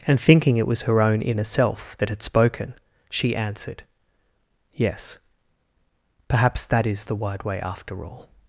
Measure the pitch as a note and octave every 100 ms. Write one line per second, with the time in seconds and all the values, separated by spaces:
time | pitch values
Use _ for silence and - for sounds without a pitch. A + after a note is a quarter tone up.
0 | - C#3 - D#3+ C#3+ A#2 A2+ A#2 - A2
1 | A2 A2 - G#2+ G#2+ - A#2 G#2+ - -
2 | G#2 G#2 - A2+ A#2 - B2 - _ _
3 | _ - B2 A2 G#2+ G2+ - - - _
4 | _ _ _ _ _ _ _ - A2 F#2
5 | - - _ _ _ _ _ _ _ _
6 | _ _ _ A#2+ B2 - - A#2+ A2+ G2
7 | - G#2 G#2 G2 G#2+ F#2+ F#2 F#2 - F#2
8 | E2 B2 - _